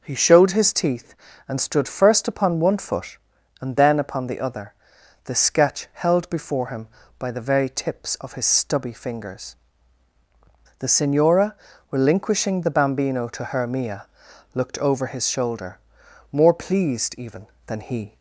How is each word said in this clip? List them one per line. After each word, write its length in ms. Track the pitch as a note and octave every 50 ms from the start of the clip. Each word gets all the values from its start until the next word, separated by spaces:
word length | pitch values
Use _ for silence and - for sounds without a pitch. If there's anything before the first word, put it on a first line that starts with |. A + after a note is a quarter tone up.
| _
He 120 | - C#3
showed 360 | - - - E3+ F3 F#3+ F#3
his 220 | F3+ G#3+ G#3 - -
teeth, 400 | - - D3 B2 A#2 - - - _ - - - - -
and 120 | - C3 C3+
stood 280 | - - - D3+ C3+
first 400 | - - - F#3+ G#3 A3 - -
upon 320 | - - - G#3 F3+ E3+ D#3+
one 180 | D#3+ F#3 G#3
foot 400 | G3 - - - F2+ - - - _ _ _ _ _ _ _ _ _
and 160 | C3 C3+ B2
then 240 | C#3+ C#3+ D3 D3+ D3+
upon 280 | C#3 - - C3+ B2+
the 120 | B2 B2 -
other, 340 | B2+ C3 B2 A2 G2+ G#2+ _ _ _ _ _ _ _ - _ _ _
the 100 | - B2+
sketch 520 | - - - _ - D3 C3+ - - - - _
held 360 | - - F3 F3 F3 E3+ _
before 400 | E3+ D#3 - - D3+ C3 B2 -
him 180 | C3 A2 A2 _ _ - - _ _
by 140 | _ B2+ B2+
the 100 | A2+ B2
very 260 | A2+ C3 C#3 C3+ C3+
tips 480 | B2+ _ - - E3 - _ - - - -
of 120 | - - -
his 120 | D3 D3
stubby 480 | - - - - _ - C#3 B2+ A#2+ A2+
fingers. 640 | - - B2+ A#2 A2+ G#2+ G2 F#2+ G2+ - - - _ _ _ _ _ _ _ _ _ _ _ _ _ _ _ _ _ _ _ _ _ _ _ _ _
The 80 | - B2+
Signora, 680 | - - D3 C#3+ C#3+ D3 D3+ D#3+ E3+ F#3+ G3+ G#3+ - _ - - - - _ _
relinquishing 720 | - C3+ C3+ C#3 E3 G3 - - G#3 - - G#3 F#3+ F#3
the 100 | E3 E3
bambino 580 | C#3+ D#3 C#3+ C#3 C3+ C#3 C#3 C3+ C3 B2 A#2+ A#2
to 160 | - - B2
Her 220 | - - C3 B2
mia, 380 | A#2+ B2 C3+ B2+ A2 G2+ G2 - _ _ _ - - - - _ _
looked 240 | _ B2+ B2 - - -
over 280 | C3+ C#3+ C#3 B2+ C3
his 200 | A#2+ - B2+ -
shoulder, 520 | - - C3+ B2 A#2+ A#2 A2 G2 F2+ F2+ _ _ _ _ _ _ - - - _ _
more 220 | - C#3+ D#3 E3+
pleased, 640 | E3 - - - F#3 G3 F#3 D3+ B2 A2+ - - -
even, 300 | - B2 A2+ - F#2+ G2+ _ _ _ _
than 160 | - A2+ A2
he. 320 | - - B2+ A#2 G#2 G2+ _ _